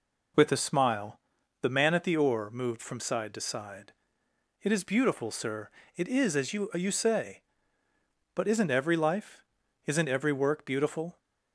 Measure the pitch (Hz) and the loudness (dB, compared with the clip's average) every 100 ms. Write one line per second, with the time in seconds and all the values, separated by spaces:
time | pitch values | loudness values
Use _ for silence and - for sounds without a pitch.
0 | _ _ _ - 147 131 - 143 127 107 | _ _ _ 4 4 2 0 2 2 2
1 | 104 - _ _ _ _ 127 135 147 170 | -8 -14 _ _ _ _ -2 2 2 2
2 | 180 156 143 113 104 120 127 113 - 123 | 0 2 2 2 -4 -6 -4 -6 -10 -10
3 | - 120 110 110 - 120 104 101 104 _ | -4 -4 -4 -8 -8 -8 -10 -16 -18 _
4 | _ _ _ _ _ _ 196 208 - 202 | _ _ _ _ _ _ -2 -2 0 0
5 | 247 - 113 - 117 107 104 - - - | 2 0 -6 -6 -6 -6 -10 -20 -18 -8
6 | 180 254 254 147 131 208 202 175 190 190 | -2 0 2 0 -2 -4 -4 -2 -2 0
7 | 226 214 98 95 _ _ _ _ _ _ | 0 0 -4 -12 _ _ _ _ _ _
8 | _ _ _ - 185 220 180 131 147 165 | _ _ _ -4 0 2 4 2 2 2
9 | 156 190 - - _ _ _ _ - 147 | 2 0 -6 -20 _ _ _ _ -2 0
10 | 151 131 147 139 139 151 - 131 147 - | 2 2 0 2 2 0 -2 0 0 -2
11 | 170 - _ _ _ | -10 -12 _ _ _